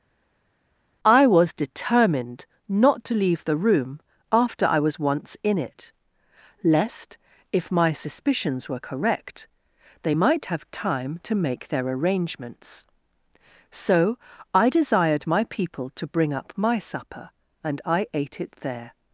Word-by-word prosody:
I 245 +6 +9
was 175 -7 +6
determined 145 - 0 0.2
not 235 +5 +4
to 240 - -1
leave 185 -6 +1
the 155 -1 0
room 150 - +1 0.3
after 235 +2 +3
I 155 - +3
was 150 +1 0
once 145 0 -2
in 210 -2 +1
it, 135 -8 -8 0.7
lest, 160 +8 +1 0.3
if 185 -2 -1
my 170 -2 +4
suspicions 150 - -2
were 130 -4 -5
correct, - - -4 0.5
they 155 - 0
might 265 - +2
have 165 -4 -6
time 135 +5 -4
to 220 - -2
make 150 - -3
their 130 -5 -2
arrangements; 155 - -4 0.8
so 190 +5 +2 0.4
I 225 +6 +6
desired 170 - +2
my 170 +7 +2
people 170 - -6
to 165 - -7
bring 160 -1 0
up 135 - -7
my 225 +3 +1
supper, 180 - -9 0.3
and 145 -2 -4
I 170 +5 0
ate 145 -3 -5
it - - -8
there. 120 -4 -8
165 Hz, 135 wpm, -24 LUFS, 145-210 Hz, 0.8 s, I